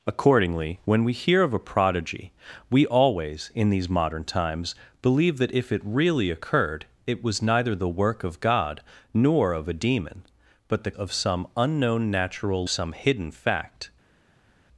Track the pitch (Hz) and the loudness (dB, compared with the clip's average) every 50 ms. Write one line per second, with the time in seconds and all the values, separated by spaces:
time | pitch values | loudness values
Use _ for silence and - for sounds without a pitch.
0 | _ - - - - 139 135 117 95 87 85 82 80 78 87 - - 101 107 110 | _ -4 -6 4 4 6 6 6 4 2 0 -2 -4 -6 -8 -6 0 2 2 2
1 | 113 120 120 - - - 175 190 185 143 113 92 - - - 107 95 95 90 87 | 2 0 -2 -2 0 2 4 4 4 2 0 -4 -6 -2 0 2 2 4 2 0
2 | 82 - - - - - _ _ - - - - - _ 120 135 143 - 120 127 | -4 -6 -10 -10 -14 -18 _ _ -20 -20 -20 -20 -6 _ 4 4 4 4 4 4
3 | 135 139 107 85 78 76 78 80 - - - 117 110 104 101 95 90 85 92 87 | 4 4 2 0 -4 -6 -8 -10 -12 -8 -2 0 2 2 2 2 0 0 0 0
4 | 82 78 78 80 78 - - 95 85 80 80 85 85 87 - - - - _ _ | 0 0 -2 -6 -8 -4 -2 -2 -2 -2 -4 -4 -6 -8 -10 -12 -18 -20 _ _
5 | - 127 127 143 170 175 151 123 127 120 - 127 123 - 107 98 - 104 107 135 | 0 2 2 4 2 2 2 0 -2 0 0 -4 -2 -2 -4 -4 -4 -2 -2 0
6 | 165 175 165 135 101 87 82 - - - - 147 101 76 78 78 - _ _ _ | 2 2 2 2 0 0 -2 -4 -4 -2 0 0 0 0 -4 -10 -12 _ _ _
7 | _ - 123 - 120 117 101 - 107 110 113 120 123 120 104 87 92 90 85 90 | _ -6 -6 -2 -2 -2 -2 0 0 2 2 2 2 0 -2 -2 -2 -2 0 0
8 | 101 107 113 - - 90 85 - - 110 120 113 82 76 76 - - - - - | 0 0 0 -2 -6 -8 -6 -2 0 0 0 0 0 -4 -8 -12 -16 -20 -20 -20
9 | _ _ - 110 123 143 165 156 110 90 85 80 76 87 82 80 - 117 131 117 | _ _ 0 2 4 4 4 4 2 2 0 -2 -4 -6 -4 -2 0 0 0 0
10 | 80 - - 95 - _ _ _ _ _ _ _ _ _ 110 104 - 104 - - | -2 -6 -12 -18 -20 _ _ _ _ _ _ _ _ _ -4 -2 -2 -6 -6 -6
11 | 101 92 - - - 104 90 90 90 - _ 120 120 143 160 151 131 117 113 113 | -8 -6 -4 -2 -2 0 0 -2 -4 -4 _ -2 0 0 0 0 0 0 0 0
12 | 113 107 98 95 92 92 - - - 101 95 92 90 87 - - 90 82 82 - | 0 0 0 0 -2 -2 -4 -6 -4 -2 -2 -2 -2 -2 -4 -4 -4 -6 -8 0
13 | - 135 135 110 85 76 - - _ 120 104 80 - - _ _ - - _ _ | 0 0 0 0 -4 -8 -10 -4 _ -2 -2 -2 -6 -10 _ _ -20 -20 _ _
14 | _ _ _ _ _ _ _ _ _ _ _ _ _ _ _ | _ _ _ _ _ _ _ _ _ _ _ _ _ _ _